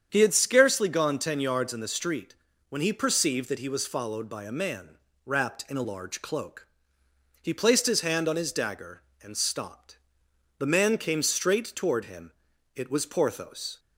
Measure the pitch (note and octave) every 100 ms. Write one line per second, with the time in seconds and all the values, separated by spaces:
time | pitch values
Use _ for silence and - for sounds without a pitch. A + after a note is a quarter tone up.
0 | _ G3+ G#3+ - - B3 C4+ - G3 D#3+
1 | D3+ C#3 D#3+ D3 C3+ B2+ B2 A#2 A2 -
2 | F3 C#3+ - - _ _ _ C#3 F3+ G#3+
3 | C4 - D#3+ B2+ B2+ B2+ C3+ C3+ - D3
4 | A#2 A2 A2+ G#2+ G#2 C3 F#3+ G#2+ E2+ D#2
5 | _ _ - C#3 A#2+ - - C#3 A#2 F#2+
6 | F2+ - - D3+ G#2+ - - _ _ _
7 | _ _ _ _ - D#3+ G#3+ A#3+ - G#3+
8 | E3 E3 D#3+ D#3+ D#3+ - A2 F#2+ F2 F2+
9 | _ _ G#2 G#2+ - - F#2+ - - -
10 | _ _ _ _ _ _ C3+ F3 G#3 A3
11 | - D#3 C#3+ - F3+ G#3 A3+ - F3+ A#2+
12 | G#2 F2+ E2+ _ _ _ _ - B2+ C#3+
13 | - - C3+ - F2 - - - _